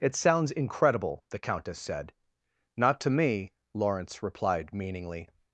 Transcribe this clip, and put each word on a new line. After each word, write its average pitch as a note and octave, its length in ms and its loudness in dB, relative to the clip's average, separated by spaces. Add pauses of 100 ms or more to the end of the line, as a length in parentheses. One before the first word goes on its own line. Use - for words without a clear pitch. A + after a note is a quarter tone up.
"It C3+ 120 0
sounds E3 340 4
incredible," A#2 800 2
the G#2 80 -8
Countess F2 400 -6
said. D2 360 -8 (640)
"Not B2+ 240 2
to C#3 80 0
me," B2+ 420 0 (220)
Lawrence G2+ 480 -2
replied F2+ 500 -2
meaningly. F2+ 560 -6 (260)